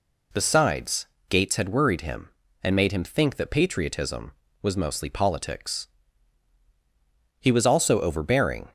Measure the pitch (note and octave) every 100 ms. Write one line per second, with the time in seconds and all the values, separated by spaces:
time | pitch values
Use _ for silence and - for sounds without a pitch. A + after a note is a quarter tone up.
0 | _ _ _ G#2 - D#3 C#3 C2+ A#1 -
1 | - _ _ F#2 F#2+ - F#2+ A2+ D3 E2+
2 | D2+ A#1 - _ _ _ F#2 F#2+ G2 G2
3 | E2+ - D3 - - D3 F3+ - D2 -
4 | C#2 A#1+ A1+ _ _ _ G#2+ F#2+ D#2 -
5 | C#2+ - G2+ D#2+ - - - - - _
6 | _ _ _ _ _ _ _ _ _ _
7 | _ _ _ _ C3+ A#2+ A#2+ D#3 - A2
8 | F2 D#2 D2+ C3 F#2 A1+ G1+